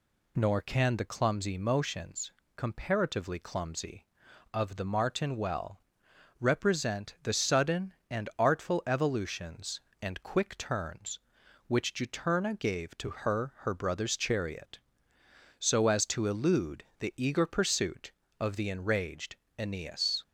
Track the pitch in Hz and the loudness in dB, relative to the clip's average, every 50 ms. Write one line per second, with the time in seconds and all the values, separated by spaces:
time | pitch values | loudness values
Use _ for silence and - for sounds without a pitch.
0 | _ _ _ _ _ _ _ 123 110 104 101 101 - - - 131 127 127 120 104 | _ _ _ _ _ _ _ 2 4 4 4 2 0 -2 0 2 4 4 2 0
1 | 107 _ - - 120 113 107 101 98 101 92 92 98 113 127 147 143 - - 92 | -2 _ 0 2 2 2 2 0 -2 -4 -4 -2 0 2 2 2 0 -2 -4 -6
2 | 85 92 - - - - _ _ _ _ _ - - 117 107 - - - 185 208 | -8 -10 -10 -10 -10 -10 _ _ _ _ _ -6 -6 -6 -4 -6 -2 0 2 2
3 | 196 - - 107 87 92 90 85 _ - - 95 87 82 80 - - 82 80 87 | 2 0 -2 -6 -4 -4 -6 -8 _ -6 -6 -4 -4 -4 -6 -8 -8 -10 -12 -16
4 | _ _ _ _ _ - - - - _ - 110 110 98 98 98 95 95 101 107 | _ _ _ _ _ -20 -20 -20 -20 _ -2 -2 -2 -2 -2 -6 -4 0 2 2
5 | 113 127 - - 156 143 131 110 104 95 85 62 50 - 101 _ _ _ _ _ | 0 0 0 -2 -4 -2 -2 -2 -2 -2 -2 -4 -6 -8 -12 _ _ _ _ _
6 | _ _ _ - - - _ _ 117 123 151 - - 202 190 151 - 120 104 101 | _ _ _ -20 -20 -20 _ _ 2 2 2 4 4 2 2 2 0 -2 -2 -2
7 | 104 - - _ - 113 107 - - - 147 135 139 151 165 180 190 190 - _ | -6 -10 -16 _ -2 -2 0 0 2 4 4 4 4 4 0 -2 -2 -6 -10 _
8 | _ _ 127 110 107 110 - - 113 135 160 - - - 180 170 - 131 131 131 | _ _ -6 -4 -4 -6 0 4 4 4 4 2 0 0 0 0 2 0 2 2
9 | 156 147 131 113 98 90 - - 90 82 - 95 101 - - - _ _ _ _ | 2 2 2 0 -2 -2 -6 -8 -8 -10 -12 -10 -8 -8 -8 -8 _ _ _ _
10 | - 95 95 - _ - - 185 196 _ - - - - 127 104 85 78 - - | -6 -6 -6 -8 _ 0 0 0 0 _ -6 -12 -4 -4 -2 -2 -2 -6 -8 -10
11 | - - - - _ _ _ _ _ - - _ _ - 117 123 - - _ - | -12 -12 -12 -12 _ _ _ _ _ -20 -20 _ _ 2 2 2 2 0 _ -4
12 | 127 - - - - 170 170 180 190 214 214 - - 110 95 87 82 82 - - | -6 -6 -6 -4 0 0 0 2 0 -2 -4 0 0 0 0 0 -4 -8 -10 -8
13 | - - - - - 117 104 110 123 135 _ - - - 98 90 104 92 90 92 | -8 -8 -8 0 0 2 2 2 -2 -4 _ -4 -4 -4 -2 0 0 0 0 0
14 | 110 120 - - - - 117 104 87 78 73 - - _ - - _ _ _ _ | 0 -2 0 -2 2 2 2 2 2 -2 -6 -8 -12 _ -20 -20 _ _ _ _
15 | _ _ _ _ _ _ - - - - _ _ - - - 113 110 113 107 104 | _ _ _ _ _ _ -20 -20 -20 -20 _ _ 2 4 4 6 6 6 6 4
16 | - - - 123 110 104 101 107 127 170 185 131 90 76 73 - - _ _ _ | 2 0 0 0 0 0 0 2 4 4 4 4 2 -2 -6 -10 -14 _ _ _
17 | - 123 _ - 127 139 143 175 165 - - - 190 - - - 107 87 - - | -6 -6 _ 0 -2 0 2 2 0 2 2 0 2 2 2 0 0 -2 -2 -8
18 | - - _ _ _ _ _ _ 110 107 98 104 104 101 95 92 92 104 110 101 | -16 -20 _ _ _ _ _ _ -4 -2 -2 -2 -2 -2 -2 -2 0 2 2 2
19 | 90 78 76 82 - - - _ _ _ _ - 110 104 98 92 80 73 - - | 0 -2 -6 -10 -12 -12 -12 _ _ _ _ -6 -4 -4 -4 -6 -6 -8 -4 -2
20 | - - - - - _ | 0 0 0 -2 -4 _